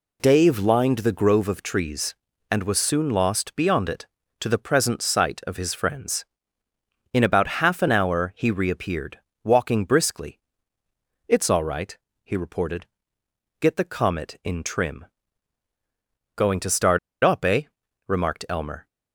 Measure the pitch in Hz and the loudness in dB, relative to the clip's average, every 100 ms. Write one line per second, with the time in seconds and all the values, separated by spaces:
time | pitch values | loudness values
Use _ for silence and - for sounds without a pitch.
0 | _ _ 135 147 170 110 101 113 131 117 | _ _ 4 6 6 4 2 2 2 2
1 | 110 101 101 107 101 92 - 104 78 71 | -2 2 4 4 2 -6 -4 -4 -4 -6
2 | - - _ _ _ 107 95 98 - 151 | -8 -10 _ _ _ -4 0 -2 0 -2
3 | 156 101 92 107 - - 170 165 87 80 | 0 2 2 0 -6 -4 0 0 -2 -6
4 | - _ _ _ 113 110 - 139 120 117 | -12 _ _ _ -2 -2 2 0 2 -2
5 | - - 82 - - 92 90 - 92 139 | -2 2 0 -2 -10 -8 -8 -4 -4 -4
6 | - - - _ _ _ _ _ _ _ | -8 -8 -8 _ _ _ _ _ _ _
7 | _ 127 110 101 98 - 165 175 170 110 | _ 0 4 4 2 0 -2 0 2 2
8 | 92 85 90 - 120 95 92 87 - 82 | 2 0 -2 -2 -2 0 -2 -2 -4 -6
9 | 69 - _ _ 107 123 - 113 90 143 | -8 -16 _ _ 2 2 2 -2 2 0
10 | - - 73 _ _ _ _ _ _ _ | 0 -6 -14 _ _ _ _ _ _ _
11 | _ _ - 233 - 90 78 73 98 - | _ _ -2 0 2 0 0 -6 -8 -14
12 | _ _ _ 98 85 - 85 85 - _ | _ _ _ -6 -6 -6 -4 -6 -12 _
13 | _ _ _ _ _ _ 156 - 180 - | _ _ _ _ _ _ 0 0 -6 0
14 | 107 82 76 - 92 87 78 - 85 73 | 0 0 -8 -10 -6 -6 -6 -4 -4 -6
15 | 80 _ _ _ _ _ _ _ _ _ | -20 _ _ _ _ _ _ _ _ _
16 | _ _ _ - 104 95 95 - 95 87 | _ _ _ -2 0 0 -2 0 2 2
17 | _ _ 160 165 90 117 151 _ _ _ | _ _ 0 2 0 0 -2 _ _ _
18 | - 92 85 - - 85 76 76 _ _ | -4 -2 -2 -4 -8 -6 -6 -12 _ _
19 | _ | _